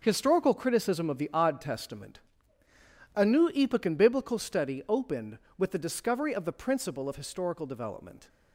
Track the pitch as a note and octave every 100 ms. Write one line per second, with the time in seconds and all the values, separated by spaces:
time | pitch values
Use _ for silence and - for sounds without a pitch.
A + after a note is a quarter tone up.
0 | A3+ G3 C4+ E4+ D4 G3+ B3+ A#3 - E3+
1 | E3 C3 D3 D#3+ E3 C3+ D3+ A2+ - G#2+
2 | G#2 - _ _ _ _ _ _ _ _
3 | - G#3 G3+ C#4 E4+ C#4 C4+ A3+ F3+ D#3
4 | A3 C4 - A#3 - F#3 C3+ C3+ - A#3
5 | B3+ C3 G#2+ A2 _ - F#3 F3+ D#3+ -
6 | A3+ B3 D4+ G#3 E3 - - C4 - C#3
7 | C#3 C#3 C#3 - F3+ E3 C#3+ A#2+ A2+ -
8 | F2+ G2+ - _ _